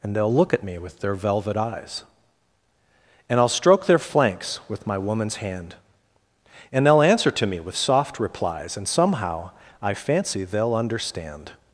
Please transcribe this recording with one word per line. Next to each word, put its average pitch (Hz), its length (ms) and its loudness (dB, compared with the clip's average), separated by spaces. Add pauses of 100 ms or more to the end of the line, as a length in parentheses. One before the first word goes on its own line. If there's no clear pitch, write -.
And 101 120 -6
they'll 107 180 2
look 156 200 4
at - 120 -2
me 90 140 -10
with 87 220 -12
their 101 160 -2
velvet 101 420 0
eyes 110 460 -6 (1200)
And 120 120 2
I'll 120 100 4
stroke 190 360 4
their 170 140 6
flanks - 680 0
with 107 200 -8
my 101 100 -2
woman's 107 380 -4
hand, 92 400 -10 (960)
And 135 140 2
they'll 151 160 8
answer 170 300 4
to - 140 -2
me 92 140 -4
with 85 160 -10
soft 139 440 0
replies, 87 580 -4
And 98 100 -8
somehow 95 640 0 (300)
I 101 120 0
fancy 143 500 -2
they'll 107 320 -2
understand. 87 760 -6 (220)